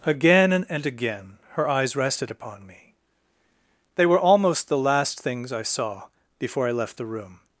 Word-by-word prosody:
Again 170 +5 +6 0.2
and 150 -3 -6
again 115 -8 -5 0.2
her 150 -2 -2
eyes 135 -2 0
rested 135 -1 -2
upon 105 -4 -15
me. 95 -2 -25 1.0
They 175 - +5
were 175 +2 +5
almost 185 -2 +4
the 145 - 0
last 140 +1 +1
things 125 +1 -6
I 115 -2 -5
saw 105 - -4 0.4
before 130 -3 -3
I - - -1
left 115 -2 -5
the 120 - -8
room. 105 -5 -12
135 Hz, 165 wpm, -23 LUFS, 115-155 Hz, 1.0 s, Again